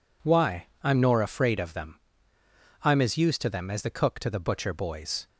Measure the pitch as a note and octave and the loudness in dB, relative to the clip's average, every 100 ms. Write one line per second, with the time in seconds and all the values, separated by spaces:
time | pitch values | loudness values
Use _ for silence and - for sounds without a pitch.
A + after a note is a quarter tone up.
0 | _ _ D3+ E3 C#3+ F2+ - _ C#3+ C3+ | _ _ 2 4 2 -2 -12 _ 2 4
1 | B2+ A#2+ G2+ - B2+ G2+ E2+ E2 D#2 D#2 | 6 4 2 0 0 0 -4 -8 -10 -14
2 | _ _ _ _ _ _ _ _ D3+ C#3+ | _ _ _ _ _ _ _ _ 2 4
3 | B2 - E3 - A#2 F2+ F#2 G#2 A#2+ - | 2 2 0 0 -4 -4 -6 -6 -6 -2
4 | C3+ - A#2+ G2+ F2 G#2 - E2 F#2 D#2 | -2 0 -6 -4 -4 -4 -4 -4 -6 -6
5 | D#2 - - | -8 -10 -10